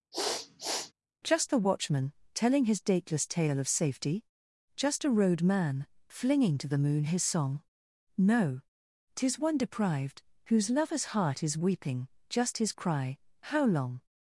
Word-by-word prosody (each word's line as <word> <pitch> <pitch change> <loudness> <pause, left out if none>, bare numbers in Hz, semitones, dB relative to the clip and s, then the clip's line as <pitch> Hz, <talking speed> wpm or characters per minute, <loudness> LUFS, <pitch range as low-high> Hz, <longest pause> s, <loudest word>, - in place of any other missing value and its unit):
Just 325 0 +3
the 285 - +3
watchman, 155 - 0 0.2
telling 255 +3 +3
his 220 -4 +1
dateless 175 -6 0
tale 150 -5 0
of 135 - -3
safety? 155 - 0 0.5
Just 285 +3 0
a 295 - +2
road 190 -7 +3
man, 160 -8 +1 0.2
flinging 250 - +2
to 145 - -7
the 145 - 0
moon 145 +1 +2
his 170 +3 0
song? 145 -4 0 0.6
"No! 190 - +3 0.5
Tis 260 -1 0
one 315 +2 +1
deprived, 185 - -2 0.2
whose 225 -2 +3
lover's 300 +2 0
heart 175 -10 0
is 155 -1 0
weeping, 155 -8 -2 0.2
Just 245 +1 0
his 220 -3 +1
cry: 140 -6 -3 0.2
'How 300 -1 0
long?'" 130 - 0
185 Hz, 140 wpm, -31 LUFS, 145-240 Hz, 0.6 s, Just